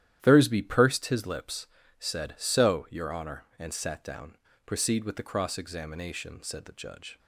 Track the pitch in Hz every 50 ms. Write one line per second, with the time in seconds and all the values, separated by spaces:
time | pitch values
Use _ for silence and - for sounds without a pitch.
0 | _ _ _ _ - 127 139 151 135 117 117 101 - - - - 123 131 - -
1 | - - 135 113 95 92 85 73 - - - - - _ _ _ _ _ _ _
2 | - - - 82 76 - - - - - - 131 123 107 90 76 - - 73 82
3 | 85 76 82 82 80 76 73 71 - _ _ - 82 82 - - - 85 78 -
4 | _ - 67 73 - 76 - _ _ _ _ _ _ - 107 - - - 113 110
5 | 107 104 98 - 98 - - 104 95 87 - - 87 - 90 85 78 78 78 82
6 | 87 87 85 - - - - - - - - - - - - - - - 50 50
7 | - - - _ _